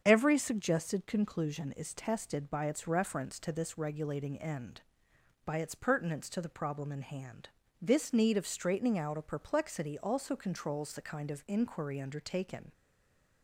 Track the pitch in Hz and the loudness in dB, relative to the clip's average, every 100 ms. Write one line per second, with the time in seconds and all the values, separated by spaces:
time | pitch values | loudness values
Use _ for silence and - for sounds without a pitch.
0 | 202 220 277 294 - 214 - 165 - 196 | 10 10 8 4 2 -2 2 2 2 -4
1 | - 208 208 - 156 147 139 - 156 - | 0 0 0 0 -2 -2 -6 -8 -10 -6
2 | - 170 - 147 143 147 151 151 - 165 | -4 -4 -2 -6 -4 -2 -2 -2 0 0
3 | 196 151 131 - - 156 165 - 151 151 | 2 -4 -6 -6 -6 -4 -4 -4 -4 -2
4 | 151 143 143 139 160 143 110 - _ _ | -2 -2 -4 -4 -4 -6 -8 -14 _ _
5 | _ _ _ _ - 160 160 - - 269 | _ _ _ _ -4 -2 -4 -2 2 2
6 | 165 156 - - 165 - 151 147 147 139 | 2 -2 -4 -6 -6 -4 -4 -4 -6 -6
7 | 127 139 131 - - _ _ _ 170 294 | -8 -10 -12 -16 -20 _ _ _ 4 4
8 | - 233 220 202 - - 175 190 247 202 | 6 6 6 4 0 -2 0 2 2 2
9 | 151 151 - 151 - 302 311 - 151 147 | 0 -4 -4 -6 2 2 2 -4 -4 -2
10 | 196 262 - 277 196 165 165 147 151 - | 0 -2 -2 -4 -2 -2 -2 -2 -4 -8
11 | - 151 147 143 - 202 233 - 143 139 | -8 -6 -4 -6 -2 0 0 0 -2 -2
12 | 135 147 - 185 190 - - _ _ _ | -4 -6 -4 -2 -2 -8 -12 _ _ _
13 | _ _ _ _ | _ _ _ _